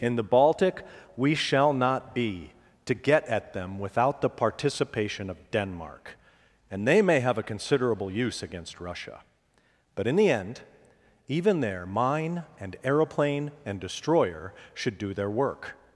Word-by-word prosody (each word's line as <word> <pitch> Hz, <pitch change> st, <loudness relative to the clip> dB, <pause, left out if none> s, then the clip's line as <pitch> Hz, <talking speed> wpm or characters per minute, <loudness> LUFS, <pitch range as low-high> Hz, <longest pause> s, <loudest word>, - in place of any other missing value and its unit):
In 120 Hz, 0 st, 0 dB
the 115 Hz, -, 0 dB
Baltic 150 Hz, -, +4 dB, 0.3 s
we 140 Hz, +6 st, +2 dB
shall 145 Hz, 0 st, +4 dB
not 130 Hz, -1 st, 0 dB
be 100 Hz, -10 st, -4 dB, 0.3 s
to -, -, 0 dB
get -, -, +3 dB
at -, -, -3 dB
them 95 Hz, 0 st, -8 dB
without 115 Hz, +8 st, 0 dB
the 130 Hz, -, +2 dB
participation 110 Hz, -5 st, -2 dB
of 90 Hz, -3 st, -14 dB
Denmark, 95 Hz, -7 st, -6 dB, 0.5 s
and 100 Hz, +2 st, -5 dB
they 210 Hz, +4 st, +8 dB
may 170 Hz, -7 st, +5 dB
have 125 Hz, -2 st, +1 dB
a 110 Hz, -, -2 dB
considerable 110 Hz, -1 st, -1 dB
use 115 Hz, +3 st, -3 dB
against 85 Hz, -3 st, -12 dB
Russia. 90 Hz, -1 st, -11 dB, 0.7 s
But -, -, -3 dB
in -, -, +1 dB
the -, -, +7 dB
end -, -, -3 dB, 0.7 s
even 175 Hz, +6 st, +2 dB
there 95 Hz, -8 st, -3 dB
mine 150 Hz, -, -1 dB, 0.2 s
and 95 Hz, -3 st, -11 dB
aeroplane 145 Hz, +1 st, +1 dB
and 100 Hz, -2 st, -7 dB
destroyer 95 Hz, -1 st, -1 dB, 0.2 s
should -, -, -4 dB
do 100 Hz, -1 st, -6 dB
their 100 Hz, 0 st, -3 dB
work. 125 Hz, +7 st, -3 dB
120 Hz, 150 wpm, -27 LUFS, 100-145 Hz, 0.7 s, they